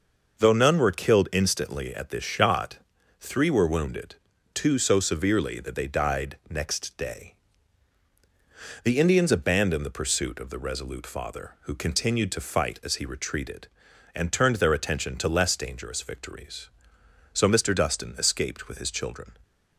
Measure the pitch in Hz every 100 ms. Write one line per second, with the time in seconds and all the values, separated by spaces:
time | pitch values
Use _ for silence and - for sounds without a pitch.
0 | _ _ _ _ 110 113 131 170 113 -
1 | - 107 92 92 95 - - 71 64 -
2 | - 60 - - 107 80 - - _ _
3 | _ _ - 120 160 123 82 82 71 55
4 | - - _ _ _ - 151 131 - 98
5 | - 82 95 107 65 60 60 64 69 78
6 | 73 69 71 - - 78 73 - - -
7 | 64 57 - _ _ _ _ _ _ _
8 | _ _ _ _ _ - - - 120 123
9 | 170 185 170 95 92 90 101 78 69 -
10 | 67 - 64 62 65 62 67 65 65 64
11 | - - 58 - 50 _ - 71 85 -
12 | 113 117 101 - - 90 65 - - -
13 | 65 64 - 76 65 - - _ _ -
14 | - - 87 - 131 117 80 76 - 76
15 | - 64 82 85 90 - 69 64 - -
16 | - - - - - - - _ _ _
17 | _ _ _ - 101 110 - 95 76 -
18 | 58 64 - - 69 - - - 71 -
19 | 62 58 - - _ _ _